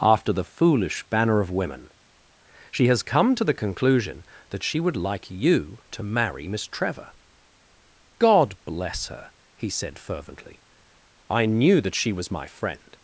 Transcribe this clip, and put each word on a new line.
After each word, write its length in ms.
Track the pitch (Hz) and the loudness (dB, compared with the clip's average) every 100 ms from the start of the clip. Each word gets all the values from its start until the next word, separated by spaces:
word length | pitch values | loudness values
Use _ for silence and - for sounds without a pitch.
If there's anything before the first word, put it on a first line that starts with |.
After 320 | 104 110 - | 6 4 2
the 100 | 92 | -2
foolish 600 | - - 170 139 90 - - | -4 2 4 4 0 -4 -2
banner 320 | 110 113 107 | 0 2 2
of 100 | 90 | 2
women, 400 | 92 87 65 - _ _ _ _ _ _ - - | -2 -4 -6 -18 _ _ _ _ _ _ -20 -12
she 160 | - 123 | 2 2
has 160 | 123 | 2
come 320 | - 139 220 | 0 2 2
to 80 | 247 | 2
the 100 | 170 | 0
conclusion 720 | - 104 92 131 131 98 67 - - _ | 0 -4 0 2 2 0 -10 -18 -20 _
that 140 | 98 | -8
she 160 | - 156 | -4 -2
would 180 | 170 117 | -2 -2
like 320 | 95 101 - | -4 -6 -8
you 500 | 92 139 147 78 107 _ | -2 2 2 0 -14 _
to 100 | - | -10
marry 460 | 104 117 110 67 80 | -4 0 -2 -4 -6
Miss 200 | 104 - | -8 -8
Trevor." 440 | - 190 - - - _ _ _ _ _ _ _ _ _ _ | -4 -4 -4 -16 -20 _ _ _ _ _ _ _ _ _ _
"God 380 | 226 202 120 - | 6 6 4 -2
bless 440 | - 80 87 - - | -8 -6 -6 -6 -10
her!" 240 | - - _ _ _ | -12 -16 _ _ _
he 120 | 107 | -8
said 300 | - 87 71 | -6 -8 -10
fervently. 640 | - 80 73 67 - - _ _ _ _ _ _ _ | -10 -10 -10 -18 -20 -20 _ _ _ _ _ _ _
"I 160 | 113 110 | 0 2
knew 340 | 110 147 185 | 4 4 4
that 120 | 92 | 2
she 180 | - 117 | -2 -4
was 180 | 92 90 | -4 -6
my 160 | 85 67 | -8 -8
friend." 500 | - 95 76 - - | -6 -6 -6 -16 -20